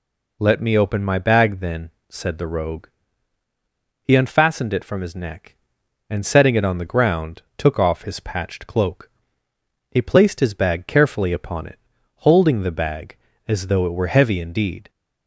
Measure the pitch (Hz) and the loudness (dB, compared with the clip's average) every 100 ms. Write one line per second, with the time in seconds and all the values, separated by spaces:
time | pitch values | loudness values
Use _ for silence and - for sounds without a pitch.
0 | _ _ _ _ 104 110 113 107 101 104 | _ _ _ _ 0 2 2 2 2 0
1 | 98 95 104 113 113 95 90 82 80 _ | -2 -2 2 4 2 -2 -6 -8 -10 _
2 | _ - 92 82 82 82 80 80 - _ | _ -8 -8 -6 -6 -6 -6 -10 -14 _
3 | _ _ _ _ _ _ _ _ _ _ | _ _ _ _ _ _ _ _ _ _
4 | - 131 131 - 156 - 117 95 - 98 | 2 2 4 2 2 0 -4 -4 -6 -8
5 | 90 87 87 80 - _ _ _ _ _ | -8 -8 -10 -12 -20 _ _ _ _ _
6 | _ 104 98 143 135 113 98 90 85 123 | _ -6 4 4 6 2 0 -2 -2 0
7 | 117 82 80 85 _ - 147 123 90 85 | 0 0 -6 -14 _ 0 0 2 0 0
8 | - - - 92 - - - 117 101 - | -6 -12 -8 -8 -8 -12 -6 -2 -2 -4
9 | - _ _ _ _ _ _ _ _ 127 | -20 _ _ _ _ _ _ _ _ -4
10 | - 180 202 - 123 101 92 85 - 147 | 2 4 4 2 -4 0 -2 -2 0 2
11 | 147 - 92 87 - 82 - - _ _ | 2 0 -4 -4 -6 -10 -10 -18 _ _
12 | _ _ 151 175 170 113 90 80 78 78 | _ _ 4 6 4 0 -2 -4 -6 -6
13 | - - _ _ - 101 92 95 90 87 | -14 -20 _ _ -6 -4 0 0 0 -2
14 | 90 135 123 90 85 87 101 82 - _ | 0 2 2 -2 -4 -4 -4 -6 -16 _
15 | _ _ | _ _